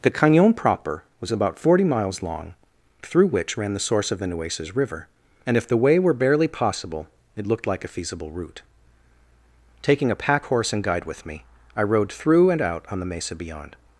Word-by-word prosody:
The -, -, +3 dB
cañon 165 Hz, +9 st, +6 dB
proper -, -, -2 dB, 0.2 s
was -, -, -8 dB
about -, -, -1 dB
forty 180 Hz, +4 st, +5 dB
miles 105 Hz, -, -1 dB
long, -, -, -9 dB, 0.5 s
through 180 Hz, +4 st, +4 dB
which -, -, -2 dB
ran 105 Hz, -3 st, -4 dB
the 100 Hz, -, -2 dB
source 105 Hz, -1 st, 0 dB
of -, -, -2 dB
the 100 Hz, -, -7 dB
Nueces 80 Hz, 0 st, -7 dB
River, 140 Hz, -2 st, -3 dB, 0.4 s
and 120 Hz, -, 0 dB
if 115 Hz, 0 st, 0 dB
the 120 Hz, -, +2 dB
way 140 Hz, +8 st, +5 dB
were 180 Hz, -3 st, +3 dB
barely 145 Hz, +6 st, +3 dB
possible 80 Hz, -, -4 dB, 0.3 s
it 105 Hz, -1 st, -9 dB
looked 115 Hz, +2 st, -3 dB
like 95 Hz, -2 st, -3 dB
a -, -, -9 dB
feasible 75 Hz, -, -9 dB
route. 85 Hz, 0 st, -12 dB, 1.2 s
Taking 140 Hz, -2 st, +2 dB
a 110 Hz, -, -3 dB
pack 145 Hz, 0 st, +1 dB
horse 115 Hz, -4 st, -1 dB
and 105 Hz, -1 st, -3 dB
guide 85 Hz, -4 st, -2 dB
with -, -, -11 dB
me, 75 Hz, -4 st, -13 dB, 0.3 s
I -, -, -1 dB
rode 105 Hz, -1 st, +1 dB
through 170 Hz, +4 st, +5 dB
and 170 Hz, -3 st, 0 dB
out 85 Hz, -1 st, -3 dB
on 100 Hz, -3 st, -6 dB
the 90 Hz, -, -7 dB
mesa 85 Hz, -3 st, -7 dB
beyond. 80 Hz, -3 st, -13 dB
110 Hz, 200 wpm, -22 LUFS, 90-150 Hz, 1.2 s, cañon